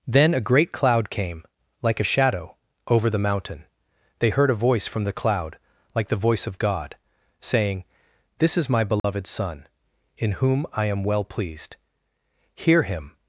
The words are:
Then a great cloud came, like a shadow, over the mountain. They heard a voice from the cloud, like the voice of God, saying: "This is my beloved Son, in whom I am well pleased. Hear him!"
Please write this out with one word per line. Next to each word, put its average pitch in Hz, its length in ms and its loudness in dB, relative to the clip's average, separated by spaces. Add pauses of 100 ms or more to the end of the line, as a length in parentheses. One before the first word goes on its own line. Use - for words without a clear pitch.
Then 147 260 4
a 135 80 0
great 127 320 2
cloud 117 380 2
came, 87 340 -6 (380)
like 113 180 0
a - 100 0
shadow, 113 460 0 (320)
over 113 220 4
the 104 80 -2
mountain. 101 480 -4 (540)
They 117 100 2
heard 139 200 2
a 113 160 0
voice 123 200 2
from 107 180 -4
the 101 80 -2
cloud, 92 460 -4 (360)
like 113 140 -2
the 120 80 0
voice 110 300 0
of 98 120 -8
God, 87 380 -4 (460)
saying: 101 420 0 (540)
"This 160 180 2
is 143 140 0
my 113 160 2
beloved 101 400 0
Son, 82 420 -4 (480)
in 107 240 -2
whom 135 320 0
I 107 140 -2
am 101 180 -2
well 104 220 0
pleased. 82 500 -8 (800)
Hear 165 300 2
him!" 80 280 -6 (160)